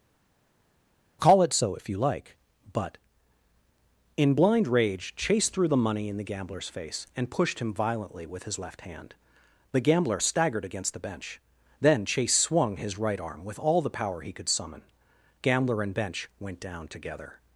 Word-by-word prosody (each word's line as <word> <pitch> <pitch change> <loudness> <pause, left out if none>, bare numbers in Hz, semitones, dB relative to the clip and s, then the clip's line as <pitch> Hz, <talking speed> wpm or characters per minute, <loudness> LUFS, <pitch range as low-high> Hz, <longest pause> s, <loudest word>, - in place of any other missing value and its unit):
Call 185 +4 +9
it 170 - +3
so 115 -7 +2
if - - -12
you 100 - -4
like, - - -2 0.3
but" - - -4 1.2
In 145 -2 +5
blind 200 +9 +5
rage 105 -6 0
Chase 205 +1 +2
threw 185 -3 +1
the 130 -6 +3
money 105 -1 -2
in 100 - -7
the 105 0 -8
gambler's 95 -5 -8
face - - -8
and 125 -1 -4
pushed 175 +7 0
him 115 -5 -4
violently 105 -5 -4
with 90 +3 -12
his 105 -2 -5
left - - -11
hand. - - -15 0.6
The 130 -1 +2
gambler 165 +6 +3
staggered 160 - +2
against 95 -1 -4
the - - -10
bench. - - -11 0.4
Then 145 -6 +5
Chase 120 +4 +3
swung 160 - +3
his 105 -3 -7
right 110 -2 -2
arm 85 0 -11
with 105 0 -10
all 155 +3 +2
the 135 - -5
power 100 -6 -4
he - - -11
could - - -12
summon. - - -1 0.6
Gambler 125 -4 +2
and 100 -2 -6
bench 100 -7 -4
went 95 -3 -11
down 85 -5 -11
together. - - -12
110 Hz, 175 wpm, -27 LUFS, 95-145 Hz, 1.2 s, Call